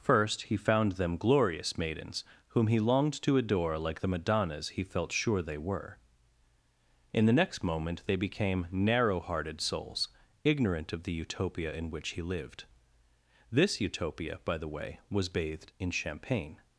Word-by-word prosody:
First 105 Hz, +1 st, +4 dB
he 110 Hz, -, -1 dB
found 110 Hz, -2 st, +3 dB
them 90 Hz, -2 st, -1 dB
"glorious 105 Hz, -, +3 dB
maidens", 80 Hz, -3 st, -4 dB, 0.3 s
whom 115 Hz, -2 st, +3 dB
he 115 Hz, +1 st, +4 dB
longed 135 Hz, +6 st, +3 dB
to 140 Hz, -2 st, +4 dB
adore 95 Hz, -10 st, +2 dB
like 80 Hz, 0 st, -4 dB
the 95 Hz, -, -2 dB
madonnas 90 Hz, -3 st, 0 dB
he -, -, -4 dB
felt -, -, -4 dB
sure 105 Hz, -6 st, +2 dB
they 75 Hz, -2 st, -7 dB
were. 95 Hz, +3 st, -5 dB, 1.1 s
In 110 Hz, -1 st, +5 dB
the 115 Hz, -, +7 dB
next 180 Hz, +7 st, +3 dB
moment 85 Hz, -1 st, -3 dB
they 100 Hz, -, +2 dB
became 95 Hz, -2 st, -1 dB
"narrow 100 Hz, 0 st, +4 dB
hearted 80 Hz, -2 st, -5 dB
souls", -, -, -1 dB, 0.3 s
ignorant 120 Hz, -, +2 dB
of 85 Hz, 0 st, -6 dB
the 90 Hz, -, -4 dB
Utopia 85 Hz, 0 st, -4 dB
in 80 Hz, 0 st, -6 dB
which -, -, -5 dB
he 90 Hz, -, -6 dB
lived. 90 Hz, -1 st, -6 dB, 0.9 s
This -, -, +4 dB
Utopia, -, -, -4 dB
by -, -, 0 dB
the 80 Hz, 0 st, -7 dB
way, 75 Hz, -1 st, -8 dB
was 100 Hz, -2 st, 0 dB
bathed 80 Hz, -3 st, -5 dB
in 90 Hz, -, -2 dB
champagne. -, -, -3 dB
90 Hz, 160 wpm, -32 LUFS, 80-110 Hz, 1.1 s, the